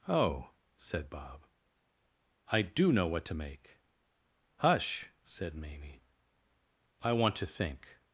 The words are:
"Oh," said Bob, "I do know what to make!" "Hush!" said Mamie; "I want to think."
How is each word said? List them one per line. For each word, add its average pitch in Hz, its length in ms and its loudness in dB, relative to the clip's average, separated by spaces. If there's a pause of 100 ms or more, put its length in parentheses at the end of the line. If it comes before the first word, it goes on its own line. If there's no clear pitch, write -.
"Oh," 101 420 0 (280)
said - 340 -6
Bob, 69 360 -14 (1000)
"I 110 140 2
do 160 300 4
know 92 160 4
what 82 180 -2
to - 80 -6
make!" 73 460 -10 (760)
"Hush!" - 520 0 (140)
said 82 300 -8
Mamie; 73 480 -12 (1000)
"I 117 100 2
want 113 260 4
to 95 80 -2
think." - 540 -6 (140)